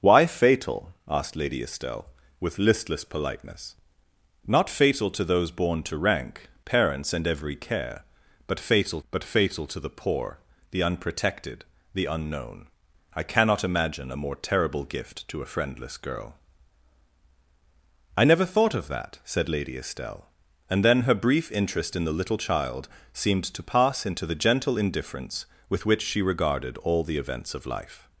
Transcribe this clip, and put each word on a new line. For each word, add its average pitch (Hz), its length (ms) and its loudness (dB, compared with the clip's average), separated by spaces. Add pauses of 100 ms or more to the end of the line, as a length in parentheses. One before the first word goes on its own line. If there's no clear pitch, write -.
"Why 147 240 10
fatal?" 123 680 2 (120)
asked 71 280 -2
Lady 71 260 -2
Estelle, 58 480 -8 (300)
with 85 180 -2
listless 98 460 2
politeness. 67 720 -8 (720)
"Not 151 200 4
fatal 135 440 4
to 104 120 -2
those 87 280 2
born 82 320 0
to - 140 -6
rank, 80 520 -2 (160)
parents, 78 480 0
and 85 140 -2
every 76 280 -4
care, 69 480 -6 (440)
but 95 120 -4
fatal 98 400 2 (120)
but 92 120 -4
fatal 98 420 0
to - 120 -10
the 73 120 -8
poor, 65 500 -4 (320)
the 90 100 0
unprotected, - 840 -4 (300)
the 92 120 0
unknown. 71 600 -6 (480)
I 80 80 -4
cannot 110 400 2
imagine 80 480 -2
a 65 60 -6
more 71 180 -4
terrible 73 480 -2
gift - 460 -10
to 76 120 -8
a - 120 -12
friendless 64 440 -6
girl." 55 400 -10 (1800)
"I 110 80 6
never 165 200 6
thought 220 300 2
of 71 140 -4
that," - 360 -8
said - 240 -2
Lady 69 300 -4
Estelle, 55 500 -10 (400)
and 98 160 2
then 120 180 8
her 120 120 4
brief 127 380 2
interest 92 420 -2
in 87 80 0
the 80 160 0
little 101 200 -2
child 69 500 -2 (240)
seemed 95 320 0
to - 180 -10
pass 131 420 2
into 90 220 -4
the 82 80 -2
gentle 120 420 2
indifference 80 680 -4 (220)
with 95 180 -2
which 107 160 4
she 104 200 -2
regarded 76 560 0
all 85 260 2
the 76 140 -2
events 64 360 -6
of 67 120 -10
life. 50 540 -10